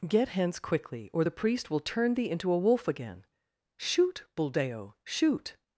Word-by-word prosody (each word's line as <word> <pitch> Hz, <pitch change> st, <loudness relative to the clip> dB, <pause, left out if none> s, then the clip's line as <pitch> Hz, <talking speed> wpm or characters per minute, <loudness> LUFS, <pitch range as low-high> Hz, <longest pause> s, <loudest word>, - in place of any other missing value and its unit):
Get 220 Hz, +9 st, +3 dB
hence 180 Hz, -1 st, -1 dB
quickly 120 Hz, -, -4 dB
or 165 Hz, -, +3 dB
the 165 Hz, +1 st, +3 dB
priest 225 Hz, 0 st, -1 dB
will 150 Hz, -1 st, +1 dB
turn 235 Hz, +8 st, +1 dB
thee 245 Hz, -7 st, -1 dB
into 175 Hz, +2 st, -1 dB
a 175 Hz, -, +4 dB
wolf 230 Hz, 0 st, +4 dB
again. 115 Hz, -, -5 dB, 0.5 s
Shoot, 360 Hz, +1 st, +2 dB
Buldeo, 130 Hz, -, -2 dB
shoot!" 315 Hz, -2 st, 0 dB
175 Hz, 165 wpm, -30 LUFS, 140-230 Hz, 0.5 s, a